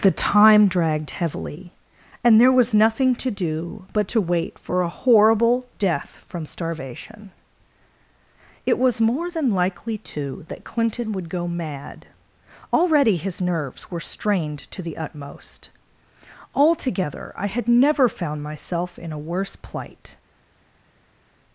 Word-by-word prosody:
The 195 - +6
time 210 +1 +6
dragged 160 -5 0
heavily, 170 +1 -5 0.5
and 230 -2 +7
there 255 +1 +7
was 250 -2 +3
nothing 225 +5 +4
to 255 - -3
do 175 -2 -4
but 210 -2 0
to 225 -3 +2
wait 175 -2 -2
for 180 - -2
a 175 - +1
horrible 230 +4 +4
death 180 -8 -2
from 170 -3 -6
starvation. 165 - -7 1.3
It - - +2
was 250 -3 +2
more 270 +11 +1
than 305 - 0
likely, 190 +4 -1
too, 145 -7 -7
that - - -9
Clinton 230 0 -2
would 185 -4 -5
go 175 0 -3
mad; 155 -5 -6 0.7
already 295 - +4
his 185 +2 -5
nerves 165 -4 -3
were 170 - -3
strained 165 -6 -2
to 190 - -6
the 165 -3 -7
utmost. 150 -3 -10 0.8
Altogether 265 - 0
I 205 - -2
had 235 +3 -4
never 260 +2 +5
found 150 -7 -5
myself 170 +4 -5
in 165 -2 -8
a 150 -1 -7
worse 185 +4 -3
plight. - - -11
190 Hz, 135 wpm, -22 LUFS, 165-230 Hz, 1.3 s, and